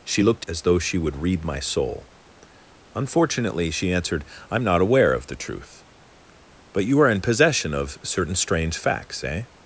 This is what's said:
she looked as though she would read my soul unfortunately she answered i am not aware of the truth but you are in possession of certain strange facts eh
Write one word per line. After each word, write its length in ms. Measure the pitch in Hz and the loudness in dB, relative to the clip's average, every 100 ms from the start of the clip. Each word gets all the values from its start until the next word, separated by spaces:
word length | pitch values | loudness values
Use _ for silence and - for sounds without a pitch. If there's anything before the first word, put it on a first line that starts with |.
she 200 | - - | -2 2
looked 240 | 104 113 - | 2 2 -4
as 160 | 85 | -4
though 160 | 90 87 | 2 2
she 180 | - 95 | 2 -2
would 200 | 78 67 | -2 -2
read 280 | 87 90 | -2 0
my 160 | 80 71 | -2 -6
soul 480 | - - 65 - - - - - - - - - - | -4 -2 -4 -6 -14 -20 -20 -20 -20 -20 -20 -20 -12
unfortunately 800 | - 131 165 165 - 113 82 85 | -8 -2 2 2 0 -2 -2 -2
she 220 | 78 95 | -2 0
answered 320 | 90 - 80 71 - - | -2 -2 -6 -6 -18 -6
i 60 | 110 | -2
am 60 | |
not 180 | 113 87 | 2 2
aware 320 | 95 131 92 | 4 4 4
of 140 | 62 - | 2 -4
the 80 | |
truth 500 | - - - - - - - - - - - - - - | -12 -10 -10 -14 -20 -20 -20 -20 -20 -20 -20 -20 -20 -6
but 120 | 101 | -4
you 140 | 101 139 | 2 4
are 100 | 143 | 6
in 120 | 101 | 4
possession 520 | 117 113 156 139 80 | 0 4 4 4 -2
of 240 | 71 71 - | -4 -6 -8
certain 320 | - - 80 | -6 -4 -2
strange 420 | 92 - 87 80 - | -2 0 0 0 -2
facts 460 | - 95 - - | -2 -2 -6 -8
eh 220 | 67 80 123 - | -6 -6 -8 -16